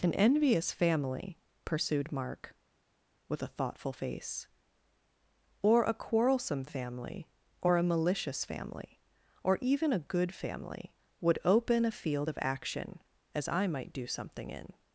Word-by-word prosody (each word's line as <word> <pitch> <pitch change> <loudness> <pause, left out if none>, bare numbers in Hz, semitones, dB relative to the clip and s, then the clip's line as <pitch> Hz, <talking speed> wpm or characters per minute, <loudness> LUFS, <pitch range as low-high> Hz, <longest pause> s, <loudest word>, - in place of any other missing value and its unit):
'An 175 - +4
envious 240 - +5
family,' 160 +1 0 0.3
pursued 150 -1 0
Mark, 135 -3 -6 0.7
with - - -3
a - - -3
thoughtful - - -4
face; - - -5 1.1
'or 225 +3 +6
a 225 - +2
quarrelsome 225 - +1
family, 130 +5 -7 0.3
or 180 0 +5
a 170 - +3
malicious 170 -4 +1
family, - - -9 0.4
or 190 0 +3
even 280 +3 +2
a 195 - +3
good 175 +3 -1
family, - - -8 0.3
would 170 -1 +4
open 230 +4 +5
a 230 - +3
field 150 -6 -2
of 155 - -3
action 135 0 -3 0.3
as 150 -2 -2
I 185 +4 +2
might 140 -8 -4
do 130 -3 -6
something - - -6
in. - - -11
175 Hz, 135 wpm, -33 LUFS, 145-220 Hz, 1.1 s, or